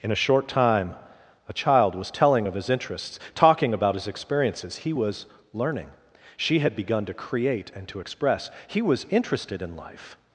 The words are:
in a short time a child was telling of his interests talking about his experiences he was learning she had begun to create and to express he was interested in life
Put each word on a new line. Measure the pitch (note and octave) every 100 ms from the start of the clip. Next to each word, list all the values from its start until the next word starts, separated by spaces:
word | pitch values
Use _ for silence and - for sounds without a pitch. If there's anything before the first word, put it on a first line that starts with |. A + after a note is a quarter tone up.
in | G#2+
a |
short | G#2 - C3+ C3+
time | C3+ A#2+ G#2+ F2+ - - - _ _ -
a |
child | - D3+ C3 G2+
was | F2+ F#2+
telling | - D3 B2+ G2+
of |
his | F#2+ F#2+
interests | B2+ - F2+ - - -
talking | - D#3+ D#3 C3
about | G#2 G2+ G2
his | G#2
experiences | - - C#3+ B2+ F2 F2+ -
he | D#3+
was | D3+ G#2+ G2 - - _
learning | G#2+ C3+ C3+ C#2 - _ _ - -
she | - D#3
had | C#3+ G#2
begun | F#2+ A2 F#2+
to |
create | F2+ - B2 B2+ A#2 F2+
and | G2 F#2
to | G2
express | F2 - C#3+ G2 - - -
he | G#3
was | A3+ C3 -
interested | A3+ - C3+ - F#2+
in | F2+ E2
life | - - - - _